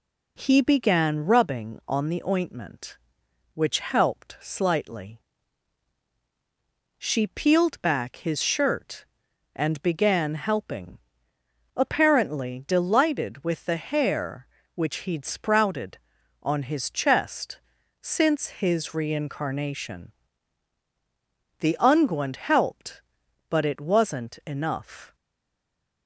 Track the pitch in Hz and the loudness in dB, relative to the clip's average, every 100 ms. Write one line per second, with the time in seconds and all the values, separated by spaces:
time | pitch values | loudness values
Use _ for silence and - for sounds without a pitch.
0 | _ _ _ - - 269 262 285 220 170 | _ _ _ -6 4 4 6 2 4 4
1 | 156 151 151 240 175 127 110 113 - 139 | 2 0 4 4 4 -2 -6 -12 -4 -2
2 | 147 170 - 190 180 123 87 - - - | 0 -4 -2 -2 -2 -8 -14 -14 -18 -18
3 | _ _ _ _ _ - 156 - - 254 | _ _ _ _ _ -2 -2 0 0 2
4 | 156 - - - - - 185 160 - 113 | 2 0 -14 -20 -14 -2 0 0 -2 -12
5 | 98 113 _ _ _ _ _ _ _ _ | -12 -16 _ _ _ _ _ _ _ _
6 | _ _ _ _ _ _ _ _ _ _ | _ _ _ _ _ _ _ _ _ _
7 | - 233 214 - 294 320 339 - 175 139 | -2 0 -2 0 2 4 2 0 -2 0
8 | 123 - 170 151 - - 277 123 - - | -4 -6 -4 -2 -2 0 0 -2 -8 -20
9 | _ _ _ _ _ - 151 156 180 160 | _ _ _ _ _ -4 -2 0 -2 2
10 | 208 185 151 151 208 214 - 117 90 - | 2 2 0 -4 -2 -2 -2 -10 -10 -18
11 | _ _ _ _ _ _ _ - 269 - | _ _ _ _ _ _ _ -4 -2 2
12 | 311 285 139 143 127 127 135 180 180 220 | 4 4 2 -2 -4 -8 0 0 4 4
13 | 320 226 107 117 165 165 - 170 - 302 | 4 0 -4 -4 -4 -4 -4 -6 -2 -2
14 | 240 135 87 - _ _ _ - 160 - | 0 -2 -4 -10 _ _ _ -4 -2 -2
15 | - 160 - - - 214 208 151 95 - | -4 -6 -6 -8 2 2 2 -2 -8 -12
16 | _ _ _ _ - 147 127 143 - - | _ _ _ _ -2 -2 -2 -6 -6 -2
17 | 294 220 - - - - _ _ _ _ | 2 2 0 -12 -14 -16 _ _ _ _
18 | - - 311 294 - - 185 170 - 160 | -10 2 2 2 -6 -4 -2 0 -2 -4
19 | 151 151 147 - 143 139 147 139 - 90 | -2 -2 -4 -6 -4 -4 -4 -6 -10 -12
20 | 90 _ _ _ _ _ _ _ _ _ | -14 _ _ _ _ _ _ _ _ _
21 | _ _ _ _ _ _ 160 165 254 311 | _ _ _ _ _ _ -2 4 6 6
22 | 269 156 139 131 - 302 160 - - - | 4 0 -4 -6 2 2 2 -4 -18 -20
23 | _ _ _ _ _ 160 147 139 147 208 | _ _ _ _ _ 0 0 -4 2 2
24 | 220 131 117 - - 139 156 92 - - | 2 -4 -8 -12 -8 -4 -4 -4 -8 -20
25 | - _ _ _ _ _ _ _ _ _ | -20 _ _ _ _ _ _ _ _ _